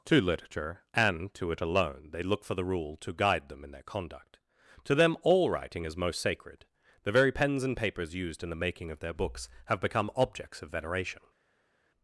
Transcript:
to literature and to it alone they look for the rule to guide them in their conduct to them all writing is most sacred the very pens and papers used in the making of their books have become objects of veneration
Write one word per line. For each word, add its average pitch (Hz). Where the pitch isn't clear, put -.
to 156
literature 85
and 98
to 85
it 80
alone 80
they 82
look 98
for -
the 90
rule 82
to -
guide 82
them 69
in 71
their 67
conduct -
to 139
them 165
all 175
writing 82
is 80
most 87
sacred -
the 104
very 131
pens 143
and 131
papers 87
used 90
in 85
the 82
making 87
of 76
their 82
books -
have 107
become 104
objects -
of 78
veneration 85